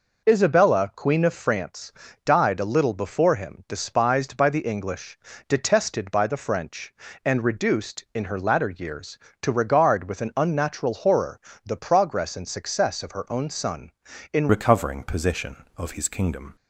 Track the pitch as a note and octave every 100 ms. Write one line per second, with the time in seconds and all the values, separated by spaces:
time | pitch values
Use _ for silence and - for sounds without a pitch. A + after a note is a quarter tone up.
0 | _ _ - A3 F#3 E3 F#3+ G2+ G2 -
1 | C#3 D#3+ E3+ - - G#2 F2 - - -
2 | - _ - D#3+ B2 G2 G2+ C#3 C#3 G2
3 | G2 - F3 A#2+ E2+ - - G2+ - B2
4 | A#2 C3 C3+ - C#3+ D3 A#2 G#2 F#2+ F2+
5 | - - - - _ C#3 - G#3+ - -
6 | G2 G#2 G#2+ C#3 - G2 D#2 - - _
7 | - - C3+ B2+ A#2 A2 A3 B2+ - -
8 | _ A2+ F#2+ G2 G2 D3 A#2+ F2 E2+ D2
9 | - - - _ - A#2+ A2+ C#3 D#3+ G#2
10 | F#2 G2 A2+ - E3 D3 D3+ - C3 A2
11 | G3 D#3+ D2 - - - - G#2+ - F3
12 | F#3+ G2 E2 G2 F2 G2 - - D#3 -
13 | F#2+ G2 - A#2+ D3+ - A2 D#2+ C#2+ _
14 | - - - D3+ D3 G#2 - A2 C#2+ C#2
15 | - E2+ E2+ E2 C#2+ C2 - - E2+ -
16 | - - F#2 C#2 C#2 -